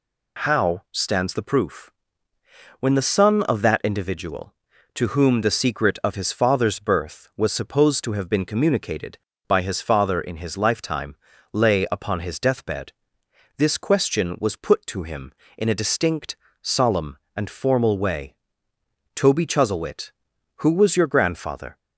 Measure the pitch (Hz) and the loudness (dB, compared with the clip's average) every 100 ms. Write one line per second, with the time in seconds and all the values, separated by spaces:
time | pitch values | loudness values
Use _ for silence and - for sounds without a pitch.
0 | _ _ _ - - 147 92 87 _ - | _ _ _ -6 0 2 2 -2 _ -8
1 | - 95 92 - - 139 85 - - _ | -2 -2 -2 -6 -2 0 0 -8 -20 _
2 | _ _ _ _ _ - - - 135 135 | _ _ _ _ _ -20 -20 -4 2 2
3 | 131 - 202 214 - 110 107 110 107 101 | 2 4 4 4 0 2 2 2 0 -2
4 | 90 82 85 73 - _ _ _ _ - | -4 -6 -8 -10 -12 _ _ _ _ -4
5 | 120 135 139 120 110 - 131 110 107 - | -2 4 4 4 0 0 -2 2 0 2
6 | 104 101 92 - 123 135 113 - - 90 | -4 -2 -6 0 2 4 0 0 0 0
7 | 76 - - - 107 - 113 139 151 135 | 0 -16 -20 -2 -2 -2 -4 2 4 2
8 | - 104 87 101 92 104 156 123 - 78 | -4 -6 0 -2 0 0 2 0 -2 -8
9 | - - _ _ _ 95 90 92 - 107 | -8 -16 _ _ _ 0 0 -6 2 2
10 | 98 90 - 80 85 98 107 117 - 73 | 2 0 -4 -10 -10 -2 0 0 -6 -8
11 | 71 71 _ _ _ 104 110 98 95 101 | -8 -16 _ _ _ 2 4 4 0 -4
12 | - 90 87 80 127 131 - 71 67 _ | -4 -4 -4 -2 -2 -2 -8 -8 -10 _
13 | _ _ _ _ _ - 151 - - 196 | _ _ _ _ _ -2 -2 -2 0 0
14 | - 110 87 90 107 - - 208 - 98 | 0 -2 -4 -2 -4 -4 0 0 0 -8
15 | 82 73 67 _ _ - 113 104 110 - | -8 -10 -12 _ _ -6 -2 -2 -4 0
16 | 165 156 - - _ _ - - 123 90 | 0 -2 -8 -18 _ _ -6 0 2 2
17 | 76 71 _ - 104 - 135 131 113 101 | -4 -12 _ -8 -8 -4 0 2 2 2
18 | 98 78 67 _ _ _ _ _ _ _ | -2 -4 -10 _ _ _ _ _ _ _
19 | _ - 135 143 165 151 120 90 76 - | _ 2 4 4 0 0 0 0 -6 -10
20 | - _ _ _ _ _ 151 170 202 180 | -18 _ _ _ _ _ 0 4 2 4
21 | 156 139 92 85 - 69 64 - _ | 2 2 2 -2 -10 -10 -12 -16 _